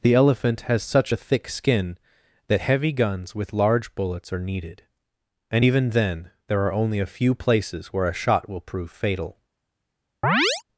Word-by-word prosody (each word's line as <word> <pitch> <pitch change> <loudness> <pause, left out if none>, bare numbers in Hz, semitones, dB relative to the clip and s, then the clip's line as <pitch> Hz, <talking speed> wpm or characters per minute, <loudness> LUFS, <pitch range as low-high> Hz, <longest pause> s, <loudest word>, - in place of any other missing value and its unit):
The 120 +1 +5
elephant 125 -3 +4
has 120 -3 0
such 125 +5 +2
a 115 - +1
thick 135 0 -2
skin 95 -10 0 0.5
that - - +2
heavy 140 +4 +2
guns 100 -8 -2
with 105 0 -6
large 105 +3 +2
bullets 90 -2 -5
are 90 - -3
needed, 90 -3 -8 0.7
and 115 +2 +4
even 125 -1 +4
then 90 -7 0 0.2
there 100 -1 +1
are 100 -1 0
only 110 0 0
a 95 -2 -4
few 125 -1 +2
places 110 -9 -1
where 95 -1 -2
a 85 - -1
shot - - +1
will 95 -4 -9
prove 90 -1 -9
fatal. 100 -4 -4
105 Hz, 165 wpm, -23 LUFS, 95-120 Hz, 0.7 s, The